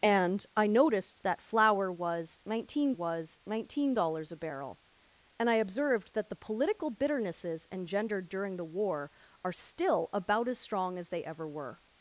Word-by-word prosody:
And 195 -2 +5
I 215 0 +6
noticed 215 - +4
that 180 -3 0
flour 215 -4 +5
was 170 -2 -3
nineteen 260 +6 0
was 165 -7 -4
nineteen 255 +6 -1
dollars 160 -6 0
a - - -8
barrel. 140 -4 -8 0.6
And 235 +1 +3
I 230 - +6
observed 220 +2 +1
that 215 -1 -2
the - - -7
political 300 - -1
bitternesses 200 - -2
engendered 195 +1 -2
during 190 +1 -4
the 175 - -6
war 165 -4 -2 0.3
are 185 - -1
still 320 - +2
about 205 +4 +1
as 250 -2 -1
strong 185 -3 -2
as 175 -1 -9
they 175 - -4
ever 160 0 -8
were. 145 -5 -9
195 Hz, 160 wpm, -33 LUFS, 170-225 Hz, 0.6 s, I